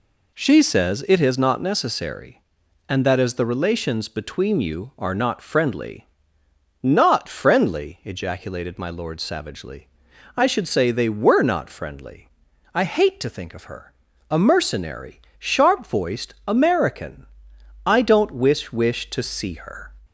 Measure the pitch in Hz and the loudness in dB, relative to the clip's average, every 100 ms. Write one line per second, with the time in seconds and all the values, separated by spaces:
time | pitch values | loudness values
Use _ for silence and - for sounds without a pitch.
0 | _ _ _ - - 311 - 98 90 101 | _ _ _ -4 6 6 6 2 0 -2
1 | 143 185 131 127 131 123 170 208 120 - | 2 4 4 4 2 2 -2 -4 -4 -6
2 | 80 52 - - _ _ _ _ - 135 | -8 -10 -16 -20 _ _ _ _ -2 0
3 | 131 131 123 - 117 123 185 226 - 110 | 4 4 2 0 -2 0 0 0 -2 -4
4 | 104 - - - 196 196 87 80 113 - | -4 -8 -6 -2 0 0 0 -4 -10 -6
5 | 95 95 120 - - 151 156 85 58 50 | -4 -2 -2 -4 -2 0 0 -4 -10 -14
6 | _ _ _ _ _ _ _ _ 131 165 | _ _ _ _ _ _ _ _ 2 4
7 | 349 285 - - 135 240 147 78 73 - | 4 2 -4 0 2 4 2 -2 -10 -12
8 | 98 92 95 90 - 90 87 87 87 87 | -12 -8 -6 -6 -8 -8 -8 -8 -10 -8
9 | 82 82 - 80 76 71 62 69 _ _ | -10 -10 -8 -8 -10 -14 -16 -18 _ _
10 | _ _ - - 262 - 175 151 123 117 | _ _ -12 -2 0 0 -2 0 2 2
11 | 117 107 127 370 135 87 65 - 78 71 | 0 2 4 4 2 0 -6 -10 -10 -10
12 | 62 - _ _ _ _ _ 170 190 - | -16 -20 _ _ _ _ _ -4 -4 0
13 | 381 - - - 85 - - 67 - _ | 0 0 -8 -8 -12 -14 -16 -18 -18 _
14 | _ _ _ 156 214 370 - 101 82 60 | _ _ _ 2 4 4 2 -4 -6 -10
15 | 65 - _ _ - - 302 392 - 104 | -14 -20 _ _ -4 2 4 2 -2 -4
16 | 85 110 - - - 226 311 349 175 - | -2 -6 -10 -12 -2 2 2 2 0 -2
17 | 76 139 - - - - - - - 220 | -14 -16 -20 -20 -20 -20 -20 -8 2 2
18 | 240 214 208 131 131 147 - 113 117 120 | 6 4 4 2 2 2 -2 0 0 0
19 | - - - - 101 82 - - - - | -6 -6 -6 -6 -6 -8 -14 -16 -18 -20
20 | - | -20